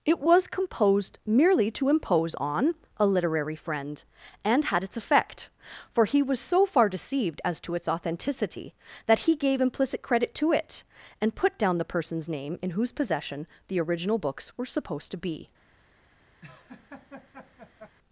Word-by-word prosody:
It 325 +2 +2
was 345 +5 +6
composed 205 - 0
merely 270 - +5
to 270 +4 -2
impose 175 - +2
on 150 - +1 0.3
'a 210 - +4
literary 160 -5 0
friend,' 150 -2 -7 0.4
and 260 +8 +3
had 180 -5 +1
its 195 - -10
effect; 255 +6 +1 0.4
for 230 -2 +4
he 285 +6 +3
was 270 -2 0
so 360 +9 +4
far 245 - +4
deceived 185 - -2
as 175 -3 -1
to 175 - -6
its 175 - -4
authenticity, 170 - -2 0.3
that 225 +6 +4
he 325 - +5
gave 275 -3 0
implicit 260 0 +1
credit 240 -2 0
to 310 +2 +2
it, 310 +1 -1 0.4
and 220 +1 0
put 390 +1 0
down 185 -5 +1
the 165 - -5
person's 165 -1 -3
name 150 +2 -6
in 185 - -4
whose 230 +8 -1
possession 150 - -3 0.2
the 185 -2 -1
original 175 +6 -1
books 140 - -7
were 245 - -4
supposed 170 - -4
to 195 - -7
be." 165 -3 -7
210 Hz, 155 wpm, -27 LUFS, 165-275 Hz, 0.4 s, was